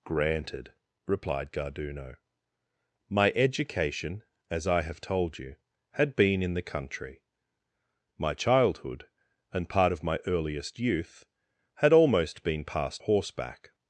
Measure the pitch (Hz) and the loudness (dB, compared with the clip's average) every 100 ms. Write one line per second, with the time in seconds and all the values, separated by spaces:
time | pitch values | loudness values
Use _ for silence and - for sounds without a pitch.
0 | - 78 76 80 - 67 62 _ _ _ | -2 0 2 0 -4 -12 -12 _ _ _
1 | - 98 90 69 69 - 71 71 73 71 | -4 -4 -2 -4 -4 -6 -6 -6 -8 -8
2 | 65 64 _ _ _ _ _ _ _ _ | -12 -16 _ _ _ _ _ _ _ _
3 | _ 101 101 - 135 - - - 76 - | _ 2 4 4 0 0 -4 -2 -2 -2
4 | 78 101 _ _ _ 85 87 87 80 85 | -8 -8 _ _ _ -4 2 0 0 -10
5 | - 95 87 - 67 69 _ _ _ - | -4 -2 -2 -4 -14 -16 _ _ _ -2
6 | 147 - 98 95 90 87 - 76 67 - | -2 4 4 4 0 -2 -4 -8 -8 -12
7 | 65 67 _ _ _ _ _ _ _ _ | -12 -14 _ _ _ _ _ _ _ _
8 | _ - 78 73 120 131 113 80 67 67 | _ -4 -4 -2 2 4 4 0 -10 -12
9 | - _ _ _ _ 92 85 98 90 87 | -16 _ _ _ _ -6 -2 4 4 2
10 | 82 80 - 87 78 73 - - 123 85 | -2 -2 0 0 0 -6 -8 -4 -2 0
11 | 82 - _ _ _ _ _ - 151 160 | -4 -16 _ _ _ _ _ 0 6 8
12 | 160 98 80 - 85 78 76 80 67 - | 6 4 0 -2 -2 -2 -4 -4 -4 -4
13 | - 104 - - 62 - - _ | 0 2 0 -10 -10 -12 -20 _